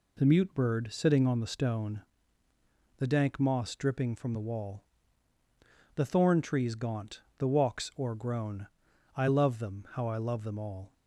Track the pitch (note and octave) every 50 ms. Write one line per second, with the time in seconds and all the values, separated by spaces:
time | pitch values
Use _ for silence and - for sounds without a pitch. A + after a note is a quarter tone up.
0 | _ _ _ - C#3 C#3 D#3 F3+ F#3+ F#3+ _ - B2+ A#2 A2+ A2+ A#2 A2+ - -
1 | - D#3+ D3 C3+ C3 B2+ B2 A#2 A2+ - - - C#3+ B2 A2+ A2 A2 G#2 G#2+ G#2
2 | - _ _ _ _ _ _ _ _ _ _ _ _ _ _ _ _ _ _ _
3 | C3+ B2 C#3+ D3 C#3+ C3+ - - C#3 C3 C3 B2+ A2+ - - _ - C#3 B2+ -
4 | C3+ A#2+ A2+ - - B2 A2+ A2+ G#2+ A2+ A#2 A2 G#2 G2+ G2+ G2+ _ _ _ _
5 | _ _ _ _ _ _ _ _ _ _ _ _ _ _ _ _ _ _ _ -
6 | C#3 - - F#3 F3+ F3+ F3 E3 - - - C#3 B2 A#2 A2+ A2 B2+ A#2 A2+ G#2+
7 | G#2 - - - _ _ _ _ C#3 C3 C3+ D3 C#3 A#2+ - - - - _ -
8 | C3+ A#2+ A2+ A2 A#2 B2 A#2+ A#2 A2 G#2+ G#2 F#2+ G2+ - _ _ _ _ _ _
9 | _ _ _ - C3 C3+ C3+ C#3+ C#3+ C#3 A#2+ A2 A2+ G2+ F#2+ G2+ G2+ - - B2+
10 | B2 A2+ A2 A2+ A2+ A#2 A#2+ A2+ G#2+ A2 G2+ G#2 G#2+ G#2 G2 F#2+ F#2+ - _ _
11 | _